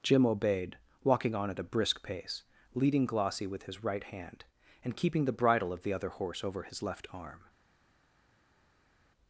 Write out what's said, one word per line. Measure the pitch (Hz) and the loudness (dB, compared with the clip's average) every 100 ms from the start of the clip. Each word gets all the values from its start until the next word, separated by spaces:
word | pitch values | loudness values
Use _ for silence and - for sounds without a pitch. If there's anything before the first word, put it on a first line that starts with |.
Jim | - 135 | 6 6
obeyed, | 123 107 107 95 92 - - _ | 6 4 2 0 -4 -12 -20 _
walking | 135 123 120 | 2 4 2
on | 107 101 | 0 -2
at | 95 | -4
a | 95 | -2
brisk | 117 104 - | 0 0 -2
pace, | - 92 - - - _ _ | -6 -10 -8 -14 -14 _ _
leading | 123 139 139 | 0 2 4
Glossy | 123 110 98 - | 2 2 0 -2
with | 98 95 | -6 -6
his | - 95 | -8 -4
right | 107 98 | -2 -2
hand, | - 101 82 - - _ - - | -6 -12 -12 -14 -20 _ -20 -8
and | - - | -8 0
keeping | 175 160 | 0 2
the | 135 | 0
bridle | 110 120 117 92 | 4 4 6 2
of | 87 | -2
the | 104 | -2
other | 92 92 | -2 -4
horse | - 92 - | -4 -6 -4
over | 101 92 | -4 -4
his | - - | -8 -6
left | 101 90 - | -6 -6 -12
arm. | 92 85 90 - _ _ _ _ _ _ _ _ _ _ _ _ _ _ _ _ _ | -12 -12 -16 -20 _ _ _ _ _ _ _ _ _ _ _ _ _ _ _ _ _